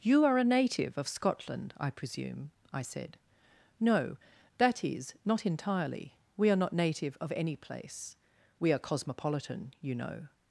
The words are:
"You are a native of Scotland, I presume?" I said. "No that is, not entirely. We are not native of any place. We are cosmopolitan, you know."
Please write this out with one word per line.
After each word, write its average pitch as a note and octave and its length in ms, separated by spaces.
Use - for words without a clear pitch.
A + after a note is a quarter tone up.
"You C#4+ 240
are C4 120
a B3+ 60
native B3 540
of C#3+ 100
Scotland, - 680
I C#3 140
presume?" C3 600
I C3+ 80
said. - 360
"No A3 380
that A#3+ 260
is, C3+ 320
not A3 200
entirely. E3 720
We G#3+ 140
are G3 40
not F#3 180
native E3 460
of D3 120
any D#3+ 240
place. - 600
We E3 120
are C#3 80
cosmopolitan, - 1040
you C3 140
know." - 320